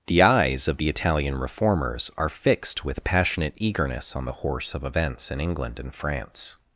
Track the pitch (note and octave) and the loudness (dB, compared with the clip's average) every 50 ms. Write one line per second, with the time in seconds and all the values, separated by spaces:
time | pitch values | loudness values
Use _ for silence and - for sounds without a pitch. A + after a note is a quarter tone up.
0 | _ - F2 E2+ F#2 G#2+ B2+ A#2+ D#2+ C2 C2+ C2 - - C#2+ - D2+ D2+ D2 - | _ 2 6 6 8 8 6 4 4 2 2 2 0 0 0 0 0 0 0 0
1 | - E2+ D#2+ D2+ C#2+ C#2 C2+ C2 C2 B1 - - A2 G#2+ G2+ D#2+ C2+ A#1+ A#1+ B1 | 0 2 2 2 0 -2 -2 -4 -6 -6 -4 0 2 2 2 2 0 -2 -2 -2
2 | - - - - D#2 D2+ - - - C#3+ B2 - - - - - - C#2+ - - | -4 -4 -2 -2 -4 -4 -4 0 2 2 2 2 2 -2 -2 0 -2 -4 -6 -4
3 | - - F2+ F2+ F2+ - - - D#2 D2 - - G#2+ A2 G#2 - D2+ C2+ B1 B1 | -4 0 2 2 2 2 0 0 -2 -4 -2 -2 -2 -2 0 0 -2 -2 -2 -4
4 | - - - C2+ C2 B1 B1+ - - C#2 C2+ B1 - - - C#2+ C#2+ C#2 C2 E2 | -4 -4 -4 -4 -6 -6 -8 -4 -4 -4 -2 -2 -2 -2 -4 -2 -6 -2 -2 0
5 | D#2+ D2 B1 - - - - C2+ D#2 F2 E2+ D2+ C2 A#1 A#1 - - C2+ - - | 0 0 0 -2 -2 -2 -2 -2 -2 -2 -2 -4 -4 -6 -6 -10 -12 -12 -10 -6
6 | - D3 D3 - - - _ - - - - _ _ _ _ | -4 -4 -4 -4 -6 -4 _ -2 -2 -2 -4 _ _ _ _